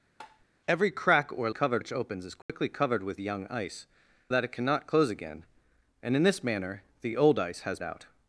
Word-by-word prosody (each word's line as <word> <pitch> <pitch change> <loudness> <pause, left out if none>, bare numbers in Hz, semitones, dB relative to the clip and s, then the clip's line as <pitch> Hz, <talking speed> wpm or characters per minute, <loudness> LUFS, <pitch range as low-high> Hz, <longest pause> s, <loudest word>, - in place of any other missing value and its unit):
Every 210 -1 +4
crack 145 -3 +5
or 115 -3 -2
covered 145 +6 0
which - - -9
opens 105 -7 -5
is 90 - -11
quickly - - -5
covered 120 -8 0
with 100 0 -6
young 100 -1 -5
ice, 115 -8 -7 0.4
that 125 0 +3
it 125 - -8
cannot 135 +5 0
close 155 -1 +4
again; 80 -5 -9 0.6
and 120 +2 0
in 140 - +4
this 195 0 +4
manner 100 -5 -3 0.2
the 115 -1 -4
old 150 0 +7
ice 85 0 -3
has - - -5
out. - - -9
120 Hz, 190 wpm, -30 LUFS, 100-145 Hz, 0.6 s, old